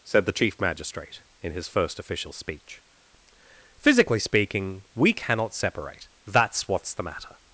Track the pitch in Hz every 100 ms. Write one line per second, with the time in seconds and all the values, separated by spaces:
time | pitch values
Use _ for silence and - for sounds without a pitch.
0 | - 107 92 - 113 - 95 78 - -
1 | 73 - _ _ 87 85 82 104 82 -
2 | - 90 - - - 76 - - _ _
3 | _ _ _ _ _ - _ _ 294 254
4 | - 113 - 110 101 104 95 95 - 113
5 | 175 220 - 113 110 - 95 - 71 -
6 | - _ - 110 110 - - 95 - -
7 | 85 - - - _